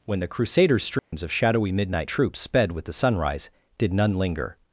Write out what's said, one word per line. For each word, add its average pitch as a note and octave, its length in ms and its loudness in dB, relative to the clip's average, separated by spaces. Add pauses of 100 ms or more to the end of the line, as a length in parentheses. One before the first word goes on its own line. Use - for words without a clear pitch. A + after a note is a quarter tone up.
When G2+ 140 -2
"the F2 80 -4
Crusaders' B2+ 560 2
streams - 380 -4
of E2 100 -8
shadowy A2+ 400 2
midnight F#2 380 -2
troops - 320 -2
sped A2 320 2
with D#2+ 140 -6
the F2 80 -6
sunrise," D#2+ 580 0 (280)
did G2 140 0
none G2+ 220 2
linger? F2 440 -2 (140)